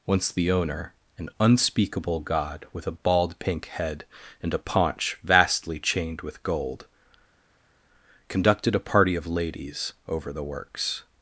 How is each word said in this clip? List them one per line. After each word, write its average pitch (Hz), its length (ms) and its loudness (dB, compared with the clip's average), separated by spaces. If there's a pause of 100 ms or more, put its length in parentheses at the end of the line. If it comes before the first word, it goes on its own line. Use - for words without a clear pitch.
Once 98 240 0
the 87 200 0
Owner, 80 440 -2 (240)
an 87 100 -10 (100)
unspeakable 98 800 2
god 76 520 -4
with 85 140 -8
a 80 60 -4
bald 87 480 2
pink 82 260 -4
head 78 380 -6 (360)
and 85 140 -2
a - 40 -2
paunch - 680 0
vastly 87 560 4
chained 82 420 -4
with - 220 -12
gold, 69 440 -4 (1400)
conducted 104 460 2
a 98 120 -2
party 92 280 4
of 80 100 -6
ladies 85 680 -6 (160)
over 76 240 -4
the 71 120 -8
works. - 600 -8 (180)